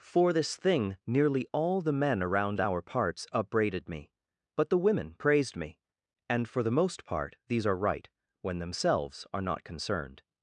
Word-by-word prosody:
For 175 0 +4
this 160 -3 +1
thing, 140 - +1
nearly 135 +1 +3
all 175 +6 +1
the 155 -3 +1
men 140 -8 +2
around 100 +2 +1
our 95 -2 +1
parts - - -2
upbraided 105 -5 0
me; 80 -4 -10 0.5
but 155 - +1
the 185 - +5
women 180 - +2
praised 145 -4 +4
me: 80 -3 -8 0.5
and 120 -1 0
for 125 +1 0
the 115 - 0
most 170 +7 +1
part - - -4
these 115 -2 0
are 95 -3 +2
right, 95 -4 -1 0.3
when 90 -2 -4
themselves 85 -5 -1
are 100 - -2
not 90 -1 -3
concerned. 65 0 -5
115 Hz, 175 wpm, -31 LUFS, 95-150 Hz, 0.5 s, the